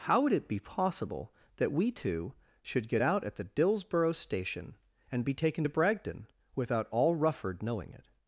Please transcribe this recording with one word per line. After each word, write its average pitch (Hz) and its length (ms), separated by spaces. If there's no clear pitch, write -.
How 196 160
would 285 120
it 160 140
be 101 120
possible 110 720
that - 140
we 196 200
two 85 420
should 113 260
get 113 140
out 165 240
at 104 100
the 104 80
Dillsborough 170 720
Station - 640
and 123 140
be 135 100
taken 156 300
to 147 60
Bragton 160 600
without 117 340
all 131 240
Rufford 147 480
knowing 107 300
it. - 160